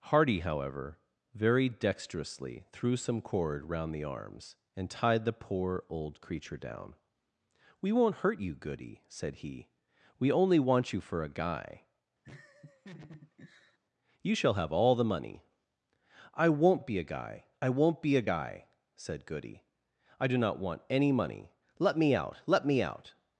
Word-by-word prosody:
Hardy, 150 - +5
however, 70 -3 -6 0.3
very 120 +4 +4
dexterously 70 - -5
threw 120 +1 0
some 120 -2 -3
cord 75 -5 -3
round 80 -1 -4
the 75 -1 -6
arms, 70 -3 -11 0.2
and 95 -1 -7
tied 115 -1 +2
the 115 - +1
poor 95 -4 -4
old 75 -2 -8
creature - - -9
down. - - -12 0.9
"We 195 - 0
won't 230 -3 +3
hurt 200 +5 +1
you, 85 -4 -5
Goody," 65 -2 -11
said - - -8
he. 65 -5 -13 0.5
"We 135 +3 +3
only 180 -1 +6
want 130 -3 +3
you 100 - -2
for 85 -3 -5
a 75 -2 -8
guy. - - -6 2.4
You 220 - +1
shall 160 - +3
have 80 -6 -3
all 125 +7 +6
the 120 -3 +2
money." 75 -11 -6 0.9
"I 165 +2 +4
won't 170 +4 +5
be 105 -6 -3
a 85 - -3
guy! - - -9 0.2
I 130 - +1
won't 155 +5 +3
be 145 -3 +3
a 125 - +2
guy!" 75 -8 -3 0.3
said - - -9
Goody. - - -10 0.6
"I 130 - +2
do 125 0 +1
not 110 -4 +1
want 90 -4 -6
any 140 +2 +4
money. 130 - -2 0.3
Let - - +3
me 150 -4 +6
out! - - -2
let - - +4
me 140 -3 +3
out!" - - -5
115 Hz, 155 wpm, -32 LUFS, -, 2.4 s, only